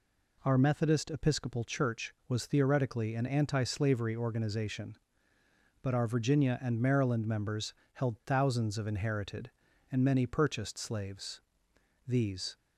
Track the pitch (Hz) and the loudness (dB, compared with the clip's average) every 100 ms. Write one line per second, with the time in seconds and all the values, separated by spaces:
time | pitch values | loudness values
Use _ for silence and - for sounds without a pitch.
0 | _ _ _ _ 135 131 139 151 156 156 | _ _ _ _ 2 4 4 4 2 2
1 | - 151 160 143 - 120 113 - 135 113 | 0 -2 0 0 -4 -6 -6 -2 -2 -2
2 | - _ _ 123 - 143 135 143 131 120 | -12 _ _ -4 0 2 4 2 0 -2
3 | 110 113 123 139 147 139 123 - 143 120 | -4 -2 0 0 2 0 -2 0 2 2
4 | 113 113 117 113 110 107 107 - 104 104 | 0 -2 -2 -2 -2 -2 -4 -6 -10 -14
5 | _ _ _ _ _ _ _ _ 135 123 | _ _ _ _ _ _ _ _ -2 0
6 | 117 123 113 147 131 120 127 117 131 139 | 2 0 4 4 4 0 -2 0 4 4
7 | 131 117 110 107 107 107 - - _ - | 4 2 0 -2 -2 -4 -6 -12 _ -4
8 | 127 107 - 135 139 120 110 104 104 104 | -4 -4 -2 2 2 2 0 -2 -4 -2
9 | 113 104 98 107 120 _ _ _ _ 131 | -2 -2 -6 -10 -12 _ _ _ _ 2
10 | 131 131 123 - 147 - 101 - - 110 | 4 4 2 2 0 0 -8 -10 -8 -6
11 | 98 95 - - _ _ _ _ _ _ | -6 -10 -12 -14 _ _ _ _ _ _
12 | - 123 107 95 - - _ | -2 0 0 -4 -10 -12 _